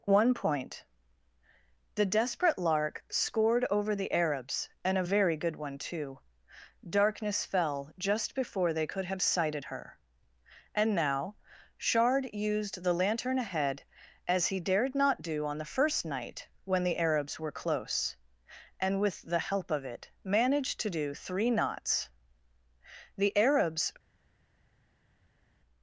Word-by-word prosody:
One 210 +5 +6
point 145 - -3 1.1
the 210 -1 +2
Desperate 235 - +2
Lark 155 -4 0
scored 225 +3 +2
over 205 +1 +1
the 195 -1 -3
Arabs 145 -6 0 0.2
and 190 +1 +2
a 185 - +2
very 185 -2 +3
good 165 +1 -3
one 145 -2 -6
too, 145 -2 -6 0.7
darkness 210 +2 +2
fell 150 -6 -1
just 205 +4 0
before 190 -10 0
they 160 -1 -1
could 190 +1 -4
have 190 0 -4
sighted 155 -6 +2
her - - -10 0.8
and 215 0 +3
now 150 +4 0 0.4
Shard 250 +3 +3
used 210 -3 -2
the 180 -1 +3
lantern 225 +8 +1
ahead 150 - -2 0.4
as 180 0 +3
he 195 - -2
dared 195 +9 +1
not 280 -1 +2
do 150 -2 -2
on 145 0 -3
the 155 - -5
first 290 - +1
night 135 -6 -6 0.2
when 185 -1 +1
the 180 -1 0
Arabs 155 -3 +1
were 155 -1 -4
close, - - -2 0.6
and 195 +1 +1
with 205 -3 0
the 170 0 0
help 195 -1 -3
of 150 -3 0
it 125 -3 -10
managed 250 +8 +2
to 215 - -1
do 150 -4 -3
three 195 +9 -1
knots. 220 - 0 1.0
The 200 +1 +1
Arabs 205 - +3
190 Hz, 135 wpm, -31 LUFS, 155-210 Hz, 1.1 s, One